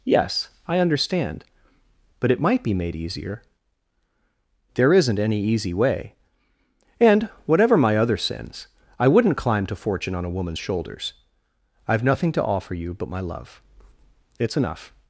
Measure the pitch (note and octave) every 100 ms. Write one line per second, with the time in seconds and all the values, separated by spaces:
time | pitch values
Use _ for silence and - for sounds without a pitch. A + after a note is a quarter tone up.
0 | - - - - - _ - F3+ F3 D3
1 | - F#3 G2+ - - _ _ _ _ _
2 | _ _ B2 A#2 D#3 B3 A#2 F#2+ E2+ D#2+
3 | E2 - - G#2+ _ _ _ _ _ _
4 | _ _ _ _ _ _ _ - C3 F#3
5 | C3 G2+ G#2+ G#2+ G2+ A2+ G2 F2+ B2+ F#2
6 | - _ _ _ _ _ _ _ _ _
7 | A#3 G#3 G#3+ - - E3 A#3 G#3 A2 G#2+
8 | A#2 G#2 - - - - - _ _ -
9 | B2+ F#3+ A#3 C#3+ B2+ G#2 G2 G2+ A2+ F#2
10 | - F#2 F2 F2+ F2 E2 - F#2 D#2 -
11 | - _ _ _ _ _ _ _ - A2
12 | B2+ C3 E3+ D3+ A2+ G2 - F2 E2+ F2
13 | - F2+ F2+ D2 A#1 - _ - - _
14 | _ _ _ _ A#2 D3+ G2 D#2+ - _